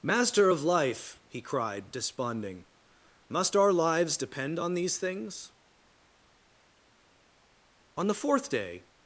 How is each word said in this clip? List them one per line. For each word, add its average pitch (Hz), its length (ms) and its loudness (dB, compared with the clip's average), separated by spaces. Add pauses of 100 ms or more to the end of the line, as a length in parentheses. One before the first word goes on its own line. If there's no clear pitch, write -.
"Master 208 460 4
of 165 160 4
Life!" 151 640 0
he - 140 -12
cried, 104 500 -4
desponding, 110 720 -6 (640)
"Must 185 280 0
our 202 160 6
lives 165 440 2
depend 139 400 -6
on 175 180 -4
these 175 220 -2
things?" 190 540 -8 (2500)
On 175 100 0
the 208 60 2
fourth 277 380 0
day 92 340 -4 (220)